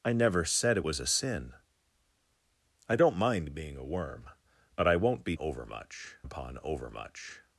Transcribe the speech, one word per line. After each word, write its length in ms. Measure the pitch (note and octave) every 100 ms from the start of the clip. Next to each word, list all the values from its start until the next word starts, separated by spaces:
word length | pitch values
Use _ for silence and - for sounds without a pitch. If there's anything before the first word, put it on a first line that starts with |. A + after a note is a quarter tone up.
"I 100 | A#2+
never 320 | A#2 A#2 F2+
said 320 | D#2+ - A#2+ G#2
it 80 |
was 180 | D#2 D2
a 60 | B1
sin." 480 | - C3 F#2+ B1 - _ _ _ _ _ _ _ _ _ _ _ _ -
"I 80 |
don't 220 | A2+ E3 F#2
mind 360 | A#2 G#2 D2+
being 220 | D#2 D2+
a 80 | C#2
worm, 460 | C2+ F2+ D2 A#1+ - - _ _ _ -
but 100 | F2
I 80 |
won't 300 | F2 A2+ A#2+
be 100 | - E2+
overmuch 800 | D#2 B1 A1+ A1 - - - -
upon 360 | - - B1+ C2
overmuch. 800 | D2+ D2 A#1+ G#1+ G#1+ - - - _